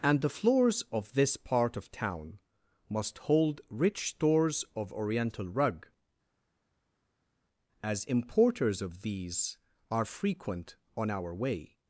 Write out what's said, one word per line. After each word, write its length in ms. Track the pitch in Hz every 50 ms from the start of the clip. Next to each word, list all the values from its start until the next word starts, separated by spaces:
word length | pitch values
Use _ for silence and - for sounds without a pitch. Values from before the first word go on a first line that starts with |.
| -
And 180 | 143 147 139
the 80 | 143 143
floors 540 | - - - 226 262 262 247 240 214 - - _
of 220 | - 110 101 - -
this 240 | 135 139 135 -
part 400 | - _ - 131 123 120 117 120
of 140 | 104 - -
town 480 | - - 120 101 90 80 76 80 95 104 _ _ _ _ _ _ _ _ _ _
must 300 | 107 107 107 - - -
hold 420 | - - 147 156 160 156 147 - - _
rich 400 | 107 110 131 - - - - -
stores 560 | - _ 151 151 156 160 160 160 147 - - _ _
of 160 | 113 107 92
Oriental 560 | - - 107 104 110 117 117 113 - - 101
rug, 400 | 90 92 131 143 127 90 80 - _ _ _ _ _ _ _ _ _ _ _ _ _ _ _ _ _ _ _ _ _ _ _ _ _ _ _ _ _ _ _ _ _ _ _ _ _ _ _
as 220 | - 107 107 101 -
importers 760 | - 127 120 120 - - 214 233 247 240 - 135 110 98 -
of 200 | 101 90 85 90
these 560 | 104 107 101 95 90 87 87 - - - - _ _ _ _ _ _ _
are 140 | 113 113 110
frequent 720 | - - - - 202 185 - - - 92 90 82 - - _ _ _ _
on 120 | - 110 107
our 260 | 104 98 90 85 87
way. 420 | 92 123 135 117 80 78 - _ _ _